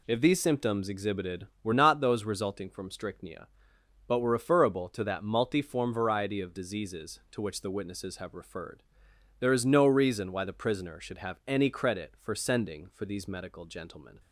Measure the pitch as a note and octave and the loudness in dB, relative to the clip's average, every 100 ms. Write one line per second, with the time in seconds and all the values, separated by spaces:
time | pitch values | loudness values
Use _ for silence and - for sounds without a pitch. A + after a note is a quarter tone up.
0 | - A#2 D3+ F#3 E3+ C#3+ A2+ G2+ F#2+ F#2+ | -2 4 6 6 4 2 2 0 -2 -2
1 | G#2 G2 F#2 F2+ G#2 _ A2 A#2+ D3+ D3 | -2 -2 -4 -6 -12 _ 0 6 6 6
2 | C3 A#2+ G#2 G2 G2+ - F#2+ - F#2+ - | 2 2 0 -2 -4 -4 -12 -10 -12 -8
3 | G#2 - F2+ D2+ - _ _ _ _ _ | -8 -8 -14 -14 -20 _ _ _ _ _
4 | - A#2+ A#2+ A#2 - F3 B2+ F#2 F2+ - | -2 0 2 0 4 4 4 2 -8 -4
5 | G2+ F#2 G#2 A2+ B2 D3 C#3 B2 B2 A#2 | -4 -4 0 0 2 0 -2 -2 -2 0
6 | A2+ G#2+ G2+ G2+ F2+ F#2 F2+ G#2 G2+ F2 | 2 2 0 -4 -6 -10 -8 -6 -6 -8
7 | D#2 - _ - G#2 - G2 G2+ F2 F2+ | -12 -16 _ -6 -6 -4 -4 -4 -6 -8
8 | F#2+ - F2+ F2+ - F#2 E2+ - _ _ | -10 -10 -12 -14 -12 -12 -12 -16 _ _
9 | - _ _ _ B2+ C3 B2 C#3+ C#3 C3+ | -20 _ _ _ 2 2 6 6 8 6
10 | C3 G#2+ F#2 F#2 F#2+ - A#2 G2+ F2 D#2+ | 4 2 -4 -4 -6 -4 -2 -2 -4 -12
11 | - - F#2 F#2 - C3+ C#3 - C3 G2 | -14 -10 -10 -10 -2 2 2 2 -2 -2
12 | D2+ _ - G#2 - B2 F#2+ D2+ F2+ _ | -8 _ -8 -4 0 0 0 -8 -16 _
13 | G2+ G2+ F#2+ F#2 F2+ - E2 F2 E2 D#2 | -6 -6 -6 -8 -10 -14 -14 -12 -14 -16
14 | B1 G#1+ _ | -20 -20 _